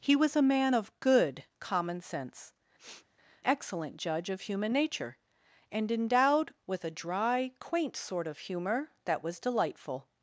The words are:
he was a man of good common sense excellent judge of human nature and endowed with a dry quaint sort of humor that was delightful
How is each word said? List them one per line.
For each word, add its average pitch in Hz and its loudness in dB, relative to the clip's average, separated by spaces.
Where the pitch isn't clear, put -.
he 277 4
was 294 2
a 302 6
man 269 4
of 220 0
good 185 4
common 175 -2
sense - -10
excellent 170 -2
judge 170 -4
of 190 -6
human 208 -2
nature 262 -2
and 214 -2
endowed 254 4
with 185 -4
a 165 -4
dry 226 -2
quaint 330 -2
sort 175 -4
of 151 -6
humor 185 -4
that 165 0
was 170 -6
delightful 160 -2